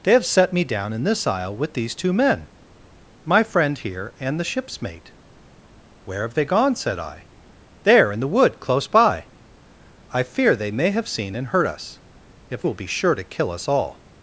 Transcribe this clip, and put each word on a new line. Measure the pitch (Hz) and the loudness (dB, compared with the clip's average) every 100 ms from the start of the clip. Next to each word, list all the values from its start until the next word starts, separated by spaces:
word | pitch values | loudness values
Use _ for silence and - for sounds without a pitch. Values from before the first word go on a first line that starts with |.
They | - | 4
have | 240 | 4
set | - - 180 | 4 2 2
me | 180 | 0
down | 151 104 104 | -2 -2 -4
in | 113 | -2
this | 156 226 131 | -2 0 -2
isle | 95 92 | -2 -4
with | 104 143 | -4 -4
these | - 117 | -4 -6
two | - 185 | -2 -2
men, | 185 269 85 78 - - - - - - - | 2 2 0 -6 -20 -20 -20 -20 -20 -20 -16
my | 156 190 | 0 2
friend | 220 185 147 143 | 2 2 0 -2
here, | 104 92 101 - | -6 -8 -10 -6
and | 135 156 | -6 -4
the | 170 | -4
ship's | 262 262 - | -6 -8 -10
mate." | 101 85 - - - - - - - - - - | -10 -10 -20 -20 -20 -20 -20 -20 -20 -20 -20 -20
"Where | - 95 | -10 -6
have | 117 | -4
they | 135 | -2
gone?" | 143 190 269 | 0 2 2
said | 247 - 90 | 0 -4 -4
I. | 78 80 - - - - - - | -8 -12 -20 -20 -20 -20 -20 -2
"There, | 202 233 110 | 4 6 6
in | 104 | 0
the | 139 | 0
wood, | 214 208 - | 4 2 2
close | - 131 - | 0 0 4
by. | 214 226 85 - - - - - - - - - | 4 6 2 -8 -20 -20 -20 -20 -20 -20 -20 -6
I | 127 | -4
fear | 127 - 254 | -2 2 2
they | 117 104 | 2 0
may | 110 175 | 0 0
have | 202 220 | 0 -4
seen | - 98 | -6 -6
and | 107 127 | -6 -2
heard | 185 123 | 0 0
us. | 76 - - - - - - - | -4 -14 -18 -20 -20 -20 -20 -12
If | 120 | -4
will | 160 | -4
be | 101 98 | -4 -6
sure | - 185 143 | -2 0 0
to | 90 | -4
kill | - 120 | -4 -4
us | 87 - | -4 -2
all." | 139 76 - - - | 0 -2 -8 -20 -20